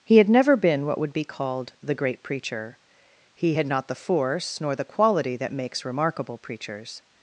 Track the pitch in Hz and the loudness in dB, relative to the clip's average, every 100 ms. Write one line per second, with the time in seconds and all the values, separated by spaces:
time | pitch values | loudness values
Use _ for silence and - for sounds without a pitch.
0 | _ 220 202 240 269 262 180 139 147 - | _ 8 8 6 6 4 4 2 -2 -2
1 | 147 156 151 - 135 127 123 _ 139 139 | -4 -4 -8 -6 -6 -4 -8 _ -8 -2
2 | 135 - - 139 - 113 110 - _ _ | -2 -4 -8 -10 -8 -10 -10 -16 _ _
3 | _ _ _ _ 170 151 143 139 - 131 | _ _ _ _ -2 0 0 -4 -4 -10
4 | - 175 131 160 - - 151 139 135 - | -2 0 0 -4 -6 -8 -6 -6 -6 2
5 | 220 185 131 123 131 139 127 - 131 123 | 2 2 -2 -6 -6 -6 -8 -8 -8 -2
6 | 160 - 127 117 - 113 - 104 117 - | -2 -4 -10 -10 -12 -14 -12 -14 -14 -20
7 | _ _ | _ _